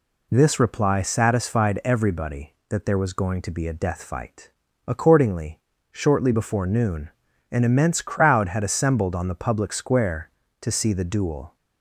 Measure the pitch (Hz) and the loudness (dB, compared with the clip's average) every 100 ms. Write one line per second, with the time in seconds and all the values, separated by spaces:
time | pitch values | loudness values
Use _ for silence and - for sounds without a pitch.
0 | _ _ _ 113 151 - 120 - 101 98 | _ _ _ 2 4 4 0 2 0 0
1 | 92 - 117 120 - 120 107 101 127 120 | -2 2 2 2 0 0 0 0 -2 0
2 | 107 82 76 71 71 _ _ 104 - 98 | 0 -2 -6 -8 -14 _ _ -6 -2 -2
3 | 95 - 92 92 90 82 80 80 92 80 | -2 -2 -2 -2 -6 -6 -6 -4 -6 -6
4 | - 67 60 - - _ _ _ - 120 | -10 -10 -10 -18 -20 _ _ _ -8 0
5 | 160 160 120 87 76 - _ _ _ - | 6 6 4 0 -8 -14 _ _ _ -2
6 | 151 143 127 110 - 107 92 113 113 80 | 2 2 2 0 -2 -2 0 0 0 -4
7 | 73 _ _ _ _ 120 120 127 165 170 | -10 _ _ _ _ 0 2 4 2 0
8 | - - 156 120 98 107 101 - 139 127 | -8 2 4 4 2 -2 -2 0 0 2
9 | 95 90 90 85 123 107 98 - - 127 | 0 -2 -4 -4 -4 -2 -2 -6 0 0
10 | 101 80 - _ _ _ - - 113 92 | 0 -4 -10 _ _ _ -6 -2 0 0
11 | 87 104 90 73 65 _ _ _ | -2 -2 -2 -6 -12 _ _ _